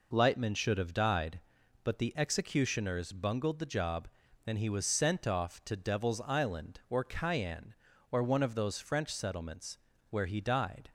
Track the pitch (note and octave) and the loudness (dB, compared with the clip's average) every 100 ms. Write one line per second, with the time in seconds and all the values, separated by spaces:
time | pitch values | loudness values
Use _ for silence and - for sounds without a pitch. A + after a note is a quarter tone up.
0 | _ A2+ B2 B2+ A2+ G2+ - F#2+ F2 F2 | _ 6 6 6 0 0 2 2 0 2
1 | A2 F2+ D#2+ - - _ _ _ - - | 2 2 0 -6 -16 _ _ _ -4 0
2 | A#2 - D3+ - - D3+ B2+ - G2+ F2 | -2 0 0 0 0 2 2 2 0 -2
3 | F2 G2 G2+ B2 D#3 D#3 D#3 G#2+ E2+ E2+ | -4 -2 0 0 0 -2 -2 0 0 -2
4 | - _ _ - - G#2+ A2 G2+ - - | -6 _ _ -12 -4 0 2 0 2 2
5 | D3+ F3+ A2+ F2+ E2+ - - G#2 G2 G#2 | 2 2 0 0 0 -6 -8 -4 0 0
6 | A#2 A2 C3+ C#3 B2+ E2+ E2 - _ B2 | 2 0 -2 0 0 -2 -8 -16 _ -2
7 | B2+ - E3 E3 F2+ E2 - - - _ | -2 -4 -2 0 -2 -4 -10 -20 -20 _
8 | _ B2 B2 C#3 C3+ A2 G#2 - - D3 | _ 0 2 2 2 2 0 -2 -2 -2
9 | D#3 - G2 F2+ E2 F2+ - - _ _ | -2 -4 -4 -4 -6 -8 -12 -14 _ _
10 | _ G#2+ F#2 G#2 G2+ C3 G2 - - | _ -2 0 0 0 0 0 -6 -16